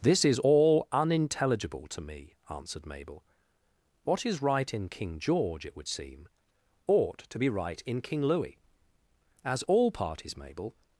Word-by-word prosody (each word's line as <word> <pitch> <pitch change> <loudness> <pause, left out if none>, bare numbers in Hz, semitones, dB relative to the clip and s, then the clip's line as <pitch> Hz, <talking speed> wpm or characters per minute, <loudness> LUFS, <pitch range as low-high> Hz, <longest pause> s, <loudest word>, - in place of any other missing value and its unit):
"This 170 +7 +6
is 140 -5 +4
all 150 +3 +6
unintelligible 150 -8 0
to - - -9
me," 75 -1 -15
answered - - -10
Mabel. 70 -1 -14 0.8
"What 180 +7 0
is 205 - -2
right 135 -2 +1
in 100 -5 -5
King 85 -6 -9
George, 80 +1 -1
it - - -13
would - - -12
seem, 65 -1 -8 0.6
ought - - +2
to 115 - -9
be 135 +1 +3
right 85 -6 -5
in 125 0 -5
King 150 +2 -4
Louis." 160 +5 -1 0.8
As 130 0 -3
all 230 +6 +4
parties, 80 - -7
Mabel 70 -1 -12
130 Hz, 155 wpm, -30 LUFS, -, 0.8 s, This